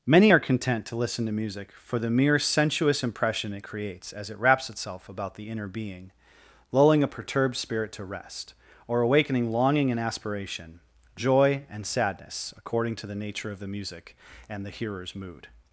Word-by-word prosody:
Many 185 - +9
are 170 - +10
content 125 -5 0
to 115 - -9
listen 120 0 -2
to 110 - -3
music 105 -2 -6
for 120 - -3
the 115 0 -3
mere 140 +5 +4
sensuous 150 -1 +2
impression 110 -2 -2
it 100 0 -11
creates 105 -3 -9
as 105 +1 -10
it 105 - -12
wraps 130 +2 +5
itself 95 -4 -9
about 95 -1 -8
the 105 +1 -12
inner 110 -2 -7
being, 95 -2 -10 0.6
lulling 145 +3 +7
a - - +3
perturbed 135 -2 -1
spirit 110 -4 -3
to 105 - -10
rest, 100 +1 -10 0.3
or 120 +1 +1
awakening 130 -2 +3
longing 135 +3 +3
and 115 - -1
aspiration, 100 -7 -6 0.4
joy 135 +3 +4
and 105 0 -11
sadness, - - -3
according 115 0 -3
to 105 - -10
the 100 - -9
nature 105 +1 -6
of 100 - -11
the 100 - -10
music 95 -4 -10 0.3
and 100 -2 -8
the 100 - -10
hearer's 100 -5 -8
mood. 90 -8 -13
110 Hz, 180 wpm, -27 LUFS, 100-130 Hz, 0.6 s, are